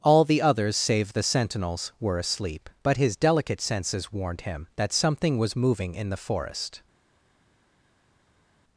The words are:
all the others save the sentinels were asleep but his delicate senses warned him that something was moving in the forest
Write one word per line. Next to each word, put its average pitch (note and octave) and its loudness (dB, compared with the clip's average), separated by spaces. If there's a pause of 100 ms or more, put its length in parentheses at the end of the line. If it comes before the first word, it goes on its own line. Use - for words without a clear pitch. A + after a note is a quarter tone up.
all D#3 8
the D3+ 4
others A2+ 2
save G#2+ 0
the A2 0
sentinels G2+ -2
were G2 0
asleep - -6 (100)
but C#3 2
his B2 2
delicate D#3 0
senses G2 -4
warned F#2 -6
him D#2+ -8
that G#2+ -2
something D#3 0
was A2 0
moving A#2 0
in G2+ -6
the F#2+ -4
forest - -6 (1900)